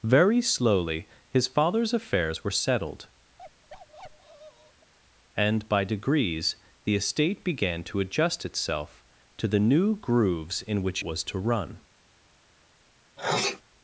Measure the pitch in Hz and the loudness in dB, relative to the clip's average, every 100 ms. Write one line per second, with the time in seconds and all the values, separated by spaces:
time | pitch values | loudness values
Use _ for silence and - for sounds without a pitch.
0 | 110 131 185 240 240 - 120 98 85 80 | 6 6 6 4 0 2 4 4 2 -4
1 | - - _ 131 - - 160 220 226 233 | -8 -20 _ 0 2 2 2 0 0 -2
2 | - 95 80 80 101 - - 120 80 - | 0 0 0 -2 -4 -2 0 0 -2 -8
3 | - _ _ _ 719 _ _ - 640 622 | -18 _ _ _ -20 _ _ -20 -20 -20
4 | 740 - 605 622 622 _ - _ _ _ | -20 -20 -20 -20 -20 _ -20 _ _ _
5 | _ _ _ - 104 110 107 101 98 104 | _ _ _ -2 0 0 2 0 2 -2
6 | 127 156 101 80 80 - _ _ - 101 | 0 2 2 -2 -4 -8 _ _ -2 0
7 | - - 156 202 - 139 92 85 85 98 | 0 -2 -2 0 -4 -2 -2 -2 -4 -4
8 | 95 - 170 - - - - 78 73 - | -2 0 -2 -2 -8 -6 -4 -4 -6 -14
9 | _ _ _ - 101 104 107 147 202 208 | _ _ _ -6 0 2 4 4 2 -2
10 | - 120 101 85 78 - - 104 95 87 | 0 2 2 0 -6 -10 -4 -2 -2 -4
11 | 90 82 - 95 104 113 82 104 _ _ | -6 -6 -6 -4 -2 -2 -4 -10 _ _
12 | _ _ _ _ _ _ _ _ _ _ | _ _ _ _ _ _ _ _ _ _
13 | _ - - - - - _ _ | _ -10 -4 -2 -2 -8 _ _